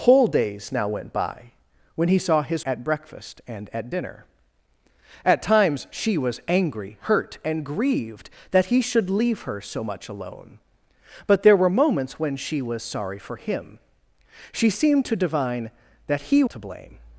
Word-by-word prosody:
Whole 255 +1 +8
days 105 - -1
now 105 - -1
went 105 0 -6
by - - -5 0.4
when 165 +2 0
he 190 - +5
saw 165 -4 +2
his 160 +2 -4
at 130 -2 -4
breakfast 155 0 -6
and 105 -4 -10
at 115 +1 -6
dinner. 180 +7 -7 1.0
At - - +4
times 200 -11 +3
she 220 -6 -1
was 125 -4 -3
angry, 125 - -1
hurt, 215 - 0
and 155 0 -3
grieved 145 - -2 0.2
that 185 0 +5
he 250 +5 +3
should 230 -5 +1
leave 225 +4 0
her 100 0 -7
so - - -7
much 100 -3 -8
alone. 100 -3 -12 0.7
But 200 0 +4
there 210 -1 +10
were 185 -1 +4
moments 185 - +1
when 150 -3 -2
she 145 +2 -4
was 120 -3 -5
sorry 100 -3 -6
for - - -11
him. - - -6 0.7
She 230 - +3
seemed 280 +6 +3
to 225 - -1
divine 130 - -2 0.4
that 145 0 -2
he 285 +1 +6
to 180 - -5
blame. 100 -9 -14
155 Hz, 170 wpm, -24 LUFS, -, 1.0 s, there